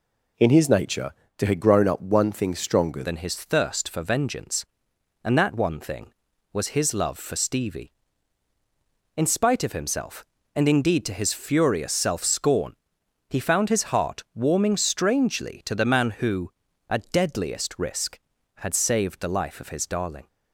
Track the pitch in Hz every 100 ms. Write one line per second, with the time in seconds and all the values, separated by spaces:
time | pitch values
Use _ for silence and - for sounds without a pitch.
0 | _ _ _ _ 117 151 151 101 80 -
1 | 65 - _ - 101 92 107 101 101 87
2 | 95 107 107 104 95 87 - 101 85 71
3 | 67 82 87 - - 156 92 - - -
4 | 82 123 147 60 - - - _ _ _
5 | _ _ 110 131 185 107 95 76 - 64
6 | - _ _ _ _ 101 - 143 151 104
7 | 80 65 - - - 131 117 78 62 _
8 | _ _ _ _ _ _ _ _ _ _
9 | _ - 160 - 233 254 139 85 73 -
10 | - - - _ _ 147 147 147 147 165
11 | - 95 104 - - 147 156 87 67 -
12 | 107 87 - - 143 123 67 - _ _
13 | _ _ _ 131 - 170 208 214 - 117
14 | 78 - - 113 131 185 208 202 - -
15 | 185 269 247 - 65 - - 104 113 131
16 | 120 104 120 95 87 _ _ _ _ 113
17 | - 175 180 113 80 60 - - 80 -
18 | - - _ _ _ _ 98 - - 113
19 | 95 - 90 95 76 - - 78 - 90
20 | 90 71 - _ _